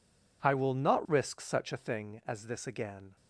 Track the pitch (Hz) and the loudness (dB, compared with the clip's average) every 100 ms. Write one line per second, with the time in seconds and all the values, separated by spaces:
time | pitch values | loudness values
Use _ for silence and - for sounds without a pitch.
0 | _ _ _ _ 139 135 135 131 151 254 | _ _ _ _ 2 4 2 2 4 4
1 | - 147 - - - 131 - 131 - 113 | 4 2 2 -8 -2 -2 -2 -6 -4 -4
2 | 104 110 - 113 110 120 - 110 107 98 | -4 -8 -6 -6 -6 -6 -6 -6 -6 -8
3 | 98 95 | -14 -20